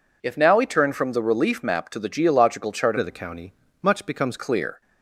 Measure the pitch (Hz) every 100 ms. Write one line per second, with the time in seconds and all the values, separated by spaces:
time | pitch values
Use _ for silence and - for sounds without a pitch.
0 | _ _ 127 151 156 208 262 160 143 135
1 | 131 117 113 110 196 233 117 85 - 117
2 | 101 143 165 135 117 107 107 - 120 107
3 | 90 - 87 85 87 _ _ _ 190 202
4 | - 143 135 - - 110 58 - _ _